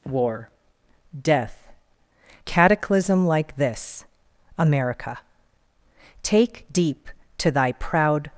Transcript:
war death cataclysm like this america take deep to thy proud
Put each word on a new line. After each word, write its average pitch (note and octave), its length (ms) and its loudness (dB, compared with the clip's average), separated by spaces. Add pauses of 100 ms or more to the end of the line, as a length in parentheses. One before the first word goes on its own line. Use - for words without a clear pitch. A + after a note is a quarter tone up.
war A#2+ 420 -4 (720)
death D3 340 0 (880)
cataclysm F#3 800 2
like D#3 300 -2
this B2+ 480 -6 (520)
america B2+ 640 0 (1040)
take - 480 0
deep E3 380 -2 (300)
to E3 120 2
thy C3 220 0
proud D3+ 540 0 (100)